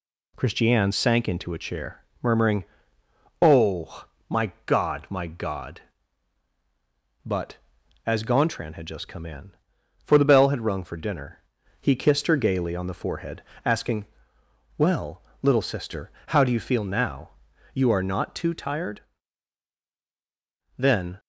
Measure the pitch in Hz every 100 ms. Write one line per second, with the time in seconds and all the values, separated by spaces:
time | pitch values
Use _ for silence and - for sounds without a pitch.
0 | _ _ _ - 120 - 113 120 98 -
1 | 127 117 117 85 - 82 - 82 67 -
2 | _ _ 123 113 110 104 - _ _ _
3 | _ _ _ _ 170 135 107 90 80 -
4 | - _ _ 113 110 _ - 117 87 76
5 | - 95 87 85 82 73 65 90 _ _
6 | _ _ _ _ _ _ _ _ _ _
7 | _ _ - 98 - - _ _ _ _
8 | - 113 113 123 156 - 80 90 80 80
9 | - 87 82 71 98 _ _ _ _ _
10 | - 147 139 135 139 135 110 98 87 85
11 | 104 87 71 - _ _ _ _ - 131
12 | 151 143 - 151 110 92 85 87 90 87
13 | 95 78 78 82 - - 127 117 - 110
14 | 98 _ _ _ _ _ _ - 160 151
15 | 76 - _ _ 139 120 - 101 - 80
16 | - - - 151 123 120 - 120 101 101
17 | 120 69 - _ _ _ - 131 127 98
18 | 95 98 - - 170 165 143 151 185 208
19 | _ _ _ _ _ _ _ _ _ _
20 | _ _ _ _ _ _ _ - 131 107
21 | 87 95